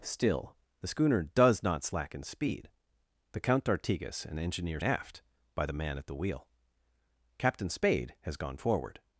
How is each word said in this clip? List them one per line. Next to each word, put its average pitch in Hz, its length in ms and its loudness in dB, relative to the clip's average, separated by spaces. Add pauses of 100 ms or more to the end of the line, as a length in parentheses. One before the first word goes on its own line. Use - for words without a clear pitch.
Still, - 540 0 (260)
the 92 60 -6
schooner 143 360 2
does 123 380 6
not 85 220 0
slacken 73 400 -6
speed. - 460 -6 (640)
The 104 60 -6
Count 131 240 2
d'Artigas - 640 0
and 76 140 -6
Engineer 85 440 -2
Aft, - 380 -4 (340)
by 78 100 0
the 73 100 -4
man 73 240 -4
at 69 80 -10
the 71 80 -10
wheel. 76 340 -6 (880)
Captain 107 320 -2
Spade 82 520 0
has 78 140 -6
gone 69 220 -8
forward. 82 420 -2 (200)